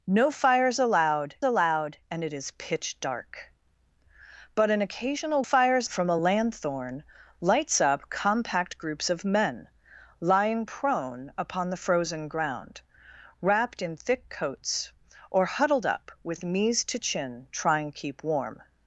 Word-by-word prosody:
No 230 Hz, +10 st, +5 dB
fires 255 Hz, -3 st, +4 dB
allowed 155 Hz, -, +3 dB
allowed 160 Hz, -, +2 dB
and 165 Hz, -1 st, -6 dB
it 160 Hz, -1 st, -4 dB
is 140 Hz, -2 st, -7 dB
pitch -, -, -5 dB
dark, -, -, -7 dB, 1.0 s
but 215 Hz, -1 st, +4 dB
an 210 Hz, -1 st, +3 dB
occasional 275 Hz, +8 st, -1 dB
fires 255 Hz, -1 st, +4 dB
from 180 Hz, -6 st, -1 dB
a 170 Hz, -, +3 dB
lanthorn 165 Hz, -, -1 dB, 0.4 s
lights 210 Hz, -, +3 dB
up 140 Hz, 0 st, +2 dB
compact 200 Hz, -4 st, 0 dB
groups 155 Hz, -1 st, -3 dB
of 180 Hz, 0 st, -2 dB
men 205 Hz, +2 st, 0 dB, 0.5 s
lying 205 Hz, +6 st, +3 dB
prone 140 Hz, -, -3 dB
upon 180 Hz, 0 st, -3 dB
the 185 Hz, -, -4 dB
frozen 170 Hz, -4 st, 0 dB
ground, 160 Hz, +1 st, -5 dB, 0.6 s
wrapped 210 Hz, +4 st, +2 dB
in 165 Hz, -3 st, -5 dB
thick 250 Hz, -, -2 dB
coats, -, -, -3 dB, 0.4 s
or 190 Hz, -1 st, +3 dB
huddled 285 Hz, +5 st, +2 dB
up -, -, -2 dB
with 170 Hz, +1 st, -7 dB
knees 210 Hz, +7 st, +2 dB
to 250 Hz, -, -3 dB
chin 130 Hz, -, -4 dB
trying 155 Hz, -3 st, +1 dB
keep 145 Hz, 0 st, -10 dB
warm. 150 Hz, -4 st, -3 dB
185 Hz, 135 wpm, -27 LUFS, 155-230 Hz, 1.0 s, No